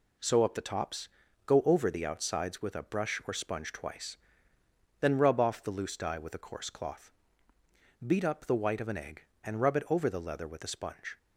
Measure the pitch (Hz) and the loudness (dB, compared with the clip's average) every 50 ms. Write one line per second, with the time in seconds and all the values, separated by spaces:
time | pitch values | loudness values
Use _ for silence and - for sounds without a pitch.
0 | _ _ _ _ - - 127 117 113 104 - 113 - - 104 98 - - - - | _ _ _ _ -2 4 6 6 6 6 2 -4 -8 -4 -4 -4 -4 -4 -6 -12
1 | - - _ _ _ _ _ _ _ - 139 139 - 156 170 170 127 95 82 85 | -12 -14 _ _ _ _ _ _ _ 6 6 6 8 6 4 4 2 0 0 0
2 | 82 76 80 - - - - 80 85 92 90 - - 101 - 78 73 _ - 107 | -4 -4 -4 -4 -4 -4 -2 -2 -2 -4 -4 -6 -8 -6 -6 -8 -10 _ -4 -4
3 | 107 - - - - - 95 - - - 92 78 78 - - - - 71 - - | -2 -2 -4 -6 -6 -6 -6 -6 -6 -6 -6 -6 -6 -10 -10 -8 -8 -8 -8 -8
4 | - - - _ _ _ _ _ _ _ _ _ _ _ _ _ _ _ _ _ | -12 -12 -14 _ _ _ _ _ _ _ _ _ _ _ _ _ _ _ _ _
5 | - 143 139 135 143 139 127 120 120 117 110 - - 107 98 98 98 90 - - | 2 2 4 6 6 6 6 6 4 2 2 -2 -6 -6 -4 -4 -4 -6 -6 -6
6 | 92 82 82 80 78 82 - - - - - - - - - - 85 76 73 - | -4 -4 -4 -6 -8 -10 -10 -10 -10 -10 -10 -10 -10 -10 -10 -8 -8 -8 -8 -10
7 | - - _ _ _ _ _ _ _ _ _ _ _ _ _ _ _ _ _ _ | -18 -20 _ _ _ _ _ _ _ _ _ _ _ _ _ _ _ _ _ _
8 | 123 120 170 196 185 160 151 - - - 131 113 104 107 107 104 117 110 107 85 | 0 2 2 2 2 -2 -4 -4 0 0 0 2 2 0 0 0 -2 -4 -4 -6
9 | 73 73 78 - _ _ _ _ - 107 110 110 123 139 139 147 - - 156 175 | -8 -10 -14 -16 _ _ _ _ -8 -6 -2 2 2 4 2 2 0 2 0 2
10 | 156 123 95 90 82 82 76 76 85 76 80 78 - - - _ - 82 - - | 2 0 0 -2 -4 -4 -6 -6 -6 -10 -8 -10 -10 -10 -8 _ -8 -10 -10 -10
11 | - - - _ _ _ _ | -12 -14 -14 _ _ _ _